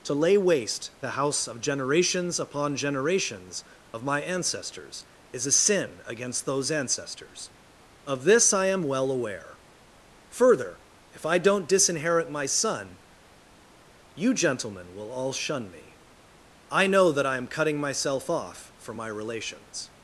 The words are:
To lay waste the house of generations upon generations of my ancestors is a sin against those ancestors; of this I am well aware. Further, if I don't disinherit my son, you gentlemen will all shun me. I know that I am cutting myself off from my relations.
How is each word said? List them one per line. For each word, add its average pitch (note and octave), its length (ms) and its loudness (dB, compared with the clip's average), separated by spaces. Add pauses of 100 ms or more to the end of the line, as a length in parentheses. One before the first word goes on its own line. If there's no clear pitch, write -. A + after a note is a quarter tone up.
To D#3 100 -4
lay E3 200 4
waste E3+ 640 2
the B2 120 -6
house C#3 360 0
of A#2 140 -12
generations D#3+ 760 0
upon C#3+ 360 -4
generations C3+ 880 -4 (300)
of A2+ 100 -10
my C#3+ 180 0
ancestors D3+ 840 -6 (260)
is B2 140 -6
a C#3+ 60 0
sin C3 560 2
against A#2+ 380 -8
those C3+ 260 -2
ancestors; - 800 -6 (540)
of C3 180 -6
this A3 280 8
I F#3+ 140 2
am F#3+ 160 2
well C3+ 300 0
aware. A2 480 -6 (680)
Further, C#3 520 4 (300)
if - 120 -16
I D#3+ 140 2
don't F#3+ 320 4
disinherit E3+ 640 2
my C#3+ 160 -4
son, G#2+ 500 -2 (1160)
you A3+ 220 0
gentlemen A2 580 -2
will G#2 160 -12
all B2+ 240 -4
shun B2 380 -6
me. - 240 -20 (720)
I E3+ 160 4
know F#3+ 260 8
that C#3 140 2
I C3+ 120 0
am B2 100 -6
cutting D3+ 340 0
myself C#3 480 -2
off A2+ 480 -6
from A2+ 220 -12
my A2 100 -8
relations. A2 840 -8 (120)